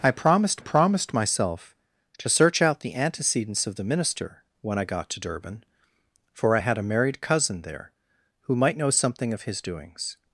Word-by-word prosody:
I 135 - +7
promised 185 +9 +3
promised 180 +5 +2
myself 100 -6 -1 0.4
to - - -8
search 170 +2 +5
out 155 -2 +3
the - - -8
antecedents 125 -7 0
of 105 -3 -8
the 100 - -8
minister 155 +5 -3 0.2
when 105 -2 -5
I 100 - 0
got - - -6
to - - -5
Durban, 105 +6 -10 0.7
for 115 0 +2
I - - +4
had 115 +1 0
a 105 - -5
married 120 +6 0
cousin 140 - +1
there, - - -13 0.5
who 130 - -2
might 135 +6 +2
know 145 -3 0
something 130 -3 +1
of 110 - -7
his 105 -1 -6
doings. 85 -5 -9
125 Hz, 180 wpm, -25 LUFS, 105-155 Hz, 0.7 s, I